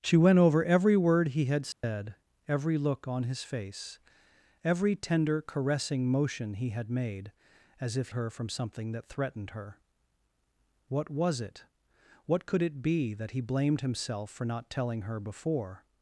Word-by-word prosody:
She 170 - +6
went 180 +2 +9
over 165 -2 +7
every 185 +5 +6
word 170 -3 +5
he 150 +2 +1
had 140 +1 0
said, 110 -4 -6 0.3
every 150 +2 +1
look 145 -3 -1
on 125 0 -2
his 125 +1 -4
face, 100 -7 -8 0.6
every 190 +5 +3
tender, 155 -3 +1
caressing 140 -3 -1
motion 125 -6 0
he 125 +4 -3
had 115 +1 -6
made, 105 -5 -4 0.5
as 125 -1 -4
if 130 - -2
her 115 -1 -3
from 115 +1 -7
something 110 0 -6
that 115 0 -9
threatened 125 -8 -5
her.... 105 -1 -13 1.1
What 150 +4 -3
was 155 -3 0
it? 105 - -13 0.6
What 175 +3 0
could 190 -3 +1
it 150 -6 -2
be 155 -8 +1
that 110 0 -9
he 130 +1 -3
blamed 135 +5 +1
himself 105 -5 -4
for 125 - -6
not 115 +1 -5
telling 120 -4 -3
her 110 +2 -6
before? 105 -1 -5
130 Hz, 165 wpm, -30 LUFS, 115-155 Hz, 1.1 s, went